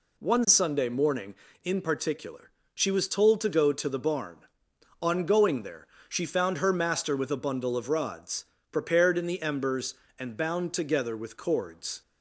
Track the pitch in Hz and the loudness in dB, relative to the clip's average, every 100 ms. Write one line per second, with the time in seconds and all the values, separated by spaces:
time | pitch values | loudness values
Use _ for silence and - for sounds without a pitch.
0 | _ _ 160 240 233 - 170 143 123 123 | _ _ 0 2 4 4 4 0 0 2
1 | 151 131 98 - - _ 175 190 156 156 | 0 0 -6 -16 -20 _ -4 -2 -2 -2
2 | - 147 - 73 - _ _ - 196 190 | -2 -4 -8 -14 -20 _ _ -2 0 0
3 | - - 214 214 214 156 147 147 143 131 | 0 4 6 6 2 4 4 2 -2 0
4 | 151 147 92 82 _ _ _ _ _ _ | 0 -2 -4 -14 _ _ _ _ _ _
5 | 170 175 160 214 202 131 95 82 - - | -2 0 2 4 4 2 -6 -14 -20 -20
6 | _ - 170 180 185 165 190 180 170 160 | _ -6 -4 0 0 2 0 2 0 -2
7 | - 135 131 127 143 131 123 123 117 160 | -2 -2 -2 -2 -2 -2 -2 -2 -2 -2
8 | 127 82 - - - _ _ - - 170 | -2 -8 -10 -10 -10 _ _ -6 2 4
9 | 180 175 175 180 156 143 135 131 - - | 4 2 -2 -4 -4 -2 -2 -2 -6 -12
10 | _ - 127 110 160 175 175 175 151 147 | _ -10 -10 -4 -2 -2 -4 -4 0 0
11 | 120 110 110 - - 147 90 82 - - | -2 -6 -10 -8 -2 -2 -2 -12 -12 -12
12 | _ _ | _ _